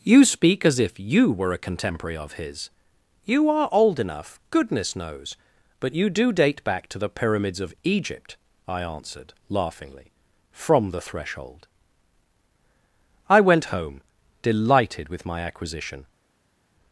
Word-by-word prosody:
'You 265 Hz, +6 st, +10 dB
speak 180 Hz, -5 st, +4 dB
as 145 Hz, -6 st, +5 dB
if -, -, -1 dB
you 165 Hz, -, +4 dB
were 95 Hz, -3 st, -2 dB
a -, -, -4 dB
contemporary 85 Hz, -2 st, -6 dB
of 75 Hz, -1 st, -12 dB
his. 70 Hz, -, -10 dB, 0.6 s
You 285 Hz, +8 st, +3 dB
are 305 Hz, -2 st, +1 dB
old 210 Hz, -1 st, +4 dB
enough, -, -, -7 dB
goodness 325 Hz, -2 st, -1 dB
knows! -, -, -10 dB, 0.4 s
but -, -, -4 dB
you 195 Hz, +6 st, +1 dB
do 240 Hz, +4 st, +2 dB
date 145 Hz, -8 st, +2 dB
back 90 Hz, -, -4 dB
to -, -, -10 dB
the 105 Hz, 0 st, -4 dB
Pyramids 100 Hz, -4 st, -2 dB
of 90 Hz, -4 st, -8 dB
Egypt,' 190 Hz, +2 st, -3 dB, 0.3 s
I 90 Hz, -1 st, -5 dB
answered, 80 Hz, -3 st, -11 dB
laughingly, 70 Hz, -1 st, -7 dB, 0.4 s
from 130 Hz, -, +2 dB
the 90 Hz, -, -7 dB
threshold. -, -, -11 dB, 1.6 s
I 200 Hz, +3 st, +9 dB
went 175 Hz, -6 st, +6 dB
home, 75 Hz, -6 st, -7 dB, 0.4 s
delighted 115 Hz, -, +2 dB
with 90 Hz, 0 st, -11 dB
my 85 Hz, -1 st, -6 dB
acquisition. 80 Hz, -5 st, -9 dB
110 Hz, 140 wpm, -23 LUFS, -, 1.6 s, You